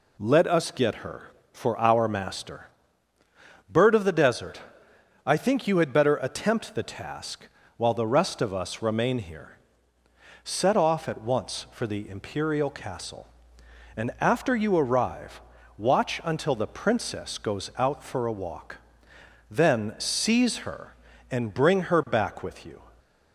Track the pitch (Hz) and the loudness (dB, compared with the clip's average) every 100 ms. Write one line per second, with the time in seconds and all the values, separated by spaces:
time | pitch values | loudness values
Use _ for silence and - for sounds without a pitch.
0 | _ - 104 151 175 170 - - 117 - | _ -8 4 4 6 2 0 0 0 0
1 | 87 - - _ _ - 123 110 113 113 | -10 -12 -16 _ _ -4 -2 2 4 4
2 | 113 101 92 - - 78 - _ _ _ | 2 -2 -6 -10 -12 -16 -18 _ _ _
3 | _ _ _ _ - - _ 120 214 220 | _ _ _ _ -20 -20 _ 6 6 6
4 | 196 160 139 113 87 - - - _ _ | 2 4 4 2 -8 -14 -20 -20 _ _
5 | _ _ - 156 240 269 - 185 156 135 | _ _ 0 2 2 0 2 2 4 4
6 | 143 143 131 - 208 226 - - - - | 4 2 -2 -2 0 -2 -2 -8 -8 -10
7 | 147 143 - - - _ _ - 117 113 | -12 -12 -12 -14 -18 _ _ -2 0 2
8 | 110 139 190 - 117 92 90 - 110 110 | 2 2 2 -2 -2 -2 -6 -2 0 0
9 | 123 127 85 78 71 - _ _ _ _ | 0 -2 -6 -16 -18 -20 _ _ _ _
10 | _ _ - - - - 180 214 160 160 | _ _ -20 -18 -10 0 2 4 2 2
11 | - 101 110 127 92 - - - 117 104 | -4 -8 -2 -2 -2 -12 -12 -8 -4 -4
12 | 104 95 - 147 156 151 143 143 107 90 | -6 -12 -8 -4 -2 -2 -2 -6 -12 -12
13 | - - - - - - - - - - | -12 -14 -20 -20 -20 -20 -20 -20 -14 -6
14 | 117 - 165 233 - 247 214 175 127 127 | -6 0 0 0 0 0 2 2 2 2
15 | 104 87 - - - - - - 110 165 | 0 -6 -16 -18 -20 -20 -20 -4 2 2
16 | 240 - 165 160 - 117 104 - 196 233 | 2 -4 -4 -2 -2 -2 -2 -2 0 0
17 | - 90 - - 113 101 - - 131 147 | -2 -10 -10 -6 -4 -4 -6 -2 -2 -2
18 | - 139 117 104 87 76 - - _ _ | -6 -4 -4 -4 -8 -10 -16 -20 _ _
19 | _ - - - _ 107 165 120 107 - | _ -20 -20 -20 _ 2 4 4 -2 -6
20 | - - - 233 247 - 202 - - - | -4 -2 2 2 2 0 -8 -12 -16 -20
21 | - - - 123 113 98 151 190 175 170 | -20 -20 -6 -4 -4 4 4 4 2 0
22 | 131 110 95 - 90 - 85 64 - _ | 2 0 0 -4 -12 -12 -18 -18 -20 _
23 | _ _ _ | _ _ _